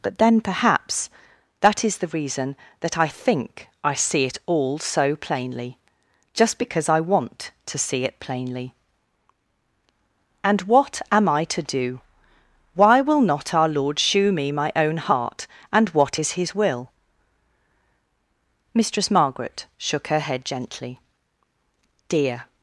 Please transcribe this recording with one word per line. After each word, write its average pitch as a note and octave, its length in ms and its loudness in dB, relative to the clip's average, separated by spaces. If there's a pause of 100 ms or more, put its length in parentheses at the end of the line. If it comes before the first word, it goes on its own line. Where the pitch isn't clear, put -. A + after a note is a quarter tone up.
But - 160 -4
then A3+ 240 6
perhaps - 680 -2 (520)
that G#3 220 4
is G#3+ 140 -2
the F3+ 100 -4
reason C#3 480 -4 (240)
that - 180 -4
I E3 100 2
think - 600 -4 (160)
I D3 100 0
see C3+ 320 0
it B2+ 200 -8
all D3 340 0
so D3 360 0
plainly; B2+ 600 -6 (560)
just A3+ 240 0
because E3 320 -4
I D#3+ 120 4
want E3 500 -2 (160)
to - 100 -8
see B2+ 260 -4
it - 160 -6
plainly. B2+ 540 -10 (1700)
And G3 200 2
what A#3+ 380 2 (100)
am G#3 180 4
I D3+ 160 0
to - 160 -6
do? B2+ 400 -4 (720)
Why G#3+ 280 6
will D4 200 2
not D3+ 320 0
our D#3+ 160 4
Lord D3 300 -2
shew G3+ 320 2
me C#3+ 200 -2
my D3 240 -2
own D#3 220 2
heart B2+ 480 -2 (260)
and G#3+ 180 4
what D3 300 2
is D#3 160 -2
His F3+ 220 -4
Will?" C#3 360 -2 (1800)
Mistress G#3+ 380 0
Margaret C#3 560 0 (100)
shook - 300 -4
her D3+ 140 0
head C3 240 -6
gently. B2 560 -10 (1080)
"Dear C3 380 0 (180)